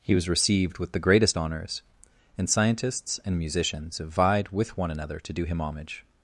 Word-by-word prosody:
He 100 Hz, -, +3 dB
was 90 Hz, 0 st, 0 dB
received 95 Hz, 0 st, +3 dB
with -, -, -6 dB
the -, -, -4 dB
greatest 100 Hz, +1 st, +6 dB
honors, 80 Hz, -1 st, -5 dB, 0.6 s
and 90 Hz, -, -2 dB
scientists 115 Hz, +3 st, +1 dB
and 90 Hz, -3 st, -1 dB
musicians 80 Hz, 0 st, -3 dB
vied 90 Hz, +5 st, +2 dB
with 110 Hz, +3 st, -3 dB
one 90 Hz, -3 st, -2 dB
another 75 Hz, 0 st, -8 dB
to -, -, -11 dB
do 85 Hz, -, -3 dB
him 85 Hz, -1 st, -4 dB
homage. 75 Hz, 0 st, -8 dB
90 Hz, 185 wpm, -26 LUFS, 80-100 Hz, 0.6 s, greatest